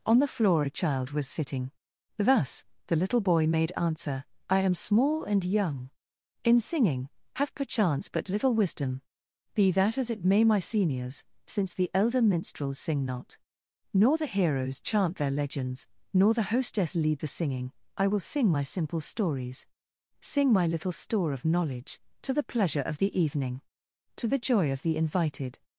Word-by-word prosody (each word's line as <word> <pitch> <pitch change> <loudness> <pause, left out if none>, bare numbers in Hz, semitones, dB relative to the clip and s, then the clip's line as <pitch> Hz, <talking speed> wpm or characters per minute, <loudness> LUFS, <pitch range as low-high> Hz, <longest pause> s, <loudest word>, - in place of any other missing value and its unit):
On 225 +2 +5
the 285 +3 +4
floor 200 - +2
a 140 - -2
child 140 -4 -2
was 145 -2 +1
sitting, 135 -4 -3 0.5
Thus 210 - +2 0.2
the 170 - +1
little 190 +9 +1
boy 170 -5 +3
made 160 +1 +1
answer: 155 -5 -2 0.2
"I 190 +1 +3
am 190 -1 +2
small 255 - +3
and 200 -3 0
young 170 -10 -2 0.5
in 235 0 +6
singing, 205 - +2 0.3
Have 285 +1 -2
perchance 210 - 0
but - - -4
little 210 +6 +1
wisdom; 140 -11 -1 0.5
Be 195 -3 +3
that 200 +7 +1
as 250 -2 0
it 215 -6 -5
may, 200 +4 +5
my 220 -2 +5
seniors, 145 - 0 0.2
Since 195 -3 0
the 180 -2 -1
elder 230 +7 +2
minstrels 165 -9 0
sing 145 -4 0
not, 125 -1 -8 0.6
Nor 225 +11 +5
the 310 -3 -5
heroes 135 -8 0
chant 195 -5 0
their 145 -2 -1
legends, 135 -2 -4 0.3
Nor 200 +4 +5
the 225 -3 -2
hostess 220 - +1
lead 155 -3 0
the 155 - -5
singing, 130 -4 -1 0.2
I 195 0 +2
will 200 -2 0
sing 270 -7 +3
my 145 -5 +1
simple 160 +1 -1
stories, 135 - -2 0.5
Sing 280 -2 +3
my 190 -6 +4
little 165 +2 -2
store 175 -9 +1
of 130 - -8
knowledge, 160 -7 -2 0.2
To 265 - -2
the 295 +2 0
pleasure 175 - -1
of 150 - -5
the 195 +1 +1
evening, 140 -5 -1 0.6
To 235 - -2
the 275 +3 0
joy 205 - +2
of 135 - -5
the 160 -1 0
invited." 155 -5 -2
175 Hz, 170 wpm, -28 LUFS, 145-215 Hz, 0.6 s, in